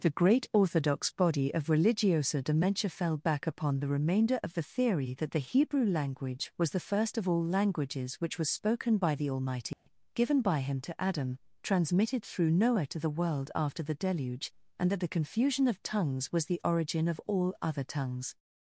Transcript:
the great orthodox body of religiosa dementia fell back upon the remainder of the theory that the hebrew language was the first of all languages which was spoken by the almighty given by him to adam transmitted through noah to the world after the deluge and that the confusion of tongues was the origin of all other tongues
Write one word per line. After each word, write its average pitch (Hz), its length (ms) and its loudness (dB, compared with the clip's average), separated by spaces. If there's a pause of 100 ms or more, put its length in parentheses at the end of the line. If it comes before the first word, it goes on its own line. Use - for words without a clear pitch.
the 160 160 0
great 208 340 4
orthodox 170 600 2
body 147 420 2
of 151 160 -2
religiosa 165 720 2
dementia 175 480 0
fell 165 280 -2
back 147 280 -2
upon 143 360 -2
the 143 60 -2
remainder 180 540 2
of - 140 -8
the 165 80 -2
theory 165 560 0
that 151 100 -2
the 143 160 -2
hebrew 277 400 2
language 139 720 -2
was 170 140 0
the - 80 -2
first 214 400 -2
of 185 100 -2
all 170 160 2
languages 165 720 -2
which - 200 -4
was 160 100 -2
spoken 226 480 0
by 165 200 2
the 143 120 -2
almighty 131 640 -4 (240)
given 254 260 2
by 175 200 2
him 135 220 -2
to - 180 -10
adam 139 360 -2 (260)
transmitted 190 600 2
through 165 280 0
noah 202 360 2
to 156 140 -8
the 160 80 0
world 151 480 -2
after 151 260 -2
the 151 120 -4
deluge 143 580 -4 (260)
and 185 100 2
that 185 120 0
the 175 140 -4
confusion 254 520 0
of 220 160 -2
tongues 139 480 -2
was 165 140 0
the 180 180 -2
origin 165 460 0
of 165 180 -2
all 185 340 0
other 147 220 -2
tongues 127 540 -6 (260)